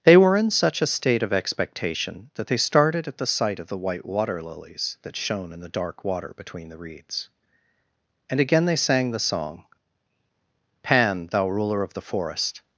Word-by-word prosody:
They 170 0 +12
were 190 +1 +8
in 220 +2 +3
such 210 - +2
a 155 - +3
state 125 -4 +2
of 115 - -2
expectation 95 - -3
that - - -7
they 125 - 0
started 155 +6 +3
at 145 - -10
the 130 - -3
sight 105 -5 0
of 85 - -11
the 100 - -6
white 90 -1 -5
water 100 -3 -3
lilies 80 0 -7
that - - -13
shone 95 -6 -4
in 85 - -14
the 85 0 -14
dark 90 0 -6
water 95 -3 -5
between 85 -2 -13
the 80 - -16
reeds. 80 -2 -9 1.0
And 130 - -1
again 160 +4 +4
they 170 -1 +2
sang 130 -4 +2
the 115 - -4
song,' - - -3 1.2
Pan, 100 -9 +3
thou 95 -2 +2
ruler 105 +1 -1
of 95 - -7
the - - -7
forest - - -3
105 Hz, 190 wpm, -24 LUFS, 90-140 Hz, 1.2 s, They